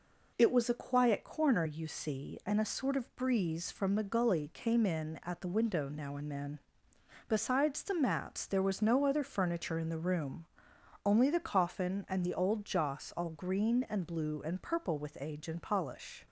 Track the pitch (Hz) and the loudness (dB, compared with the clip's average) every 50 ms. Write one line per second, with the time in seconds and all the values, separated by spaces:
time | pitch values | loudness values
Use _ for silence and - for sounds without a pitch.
0 | _ _ _ _ _ _ _ - 240 208 233 247 214 - 240 - - - - 247 | _ _ _ _ _ _ _ 6 6 6 6 4 4 2 -2 -2 -2 0 2 4
1 | 247 240 214 - - - - - 311 294 240 180 160 156 147 160 160 156 - - | 6 4 4 2 -2 -10 -4 2 2 4 4 4 2 -2 -2 -6 -6 -6 -8 -6
2 | - 156 139 131 139 - 160 - _ - 208 208 220 - - - - 269 262 277 | -4 -4 -4 -4 -4 -8 -10 -8 _ 0 0 0 0 0 -4 -4 -2 0 -2 -2
3 | 233 - _ - 247 254 254 220 180 165 160 165 - - - - 202 185 196 214 | -4 -6 _ -4 0 2 2 2 2 0 -2 -4 -6 -8 -4 -2 0 2 2 0
4 | 208 196 - 233 240 240 190 156 151 160 - - - 233 233 240 220 196 165 160 | 0 0 0 2 4 4 2 2 0 -6 -10 -4 -2 2 2 4 4 2 2 0
5 | 151 156 160 - - 180 175 - - 180 175 214 233 220 185 160 143 139 147 151 | -2 -4 -6 -6 -6 -8 -6 -4 -4 -2 0 0 0 2 0 0 -2 -2 -6 -6
6 | 147 139 143 143 147 151 143 143 143 143 147 - _ _ _ _ _ _ _ _ | -6 -6 -6 -6 -6 -6 -4 -4 -4 -6 -8 -10 _ _ _ _ _ _ _ _
7 | _ _ - - - _ 226 208 - - 254 269 294 311 294 - - - 392 339 | _ _ -20 -20 -2 _ 0 0 0 0 2 2 2 0 0 -4 -4 -2 0 2
8 | 285 208 170 147 - - - - - - 202 190 190 196 190 - 214 220 240 277 | 2 2 2 0 -2 -6 -10 -10 -6 -2 0 2 2 2 0 2 2 4 4 4
9 | 285 277 269 302 - - - - 185 170 170 170 - - 165 165 160 165 165 160 | 4 2 2 0 -2 -2 -2 0 0 0 0 -4 -4 -4 -4 -2 -2 -2 -4 -2
10 | 165 180 185 170 151 135 135 165 165 _ _ - - - - - - - - - | 0 0 0 0 -2 -4 -6 -10 -12 _ _ -20 -20 -20 -20 -20 -20 -20 -20 -4
11 | _ 202 208 220 247 285 294 339 - - - 190 175 175 - - 180 180 190 202 | _ 4 4 6 6 4 4 0 -2 2 2 2 2 2 0 -2 -2 -2 -2 -4
12 | - - 190 185 175 175 180 - 185 190 220 214 202 - - - 156 143 139 - | -4 -2 -2 0 0 0 0 0 2 0 0 -2 -4 -2 0 0 2 0 -2 -6
13 | - - - - 175 165 160 - 185 180 190 196 208 226 233 247 262 - 208 202 | -10 -10 -6 -6 -6 -6 -6 -6 -4 -2 0 0 2 2 2 2 0 0 -2 -4
14 | 170 - 170 160 156 151 151 147 - 156 180 185 - - 330 330 - - 160 143 | -2 -2 -2 -2 -2 -2 -2 -4 -4 -4 -6 -6 -4 -4 -4 -2 -2 -2 -2 -2
15 | 147 147 - - 143 156 147 151 - 165 160 170 - - 214 196 160 131 - - | -4 -8 -8 -8 -8 -6 -6 -8 -8 -8 -8 -8 -4 -2 0 0 0 -2 -8 -10
16 | - - - - - _ | -14 -16 -16 -16 -18 _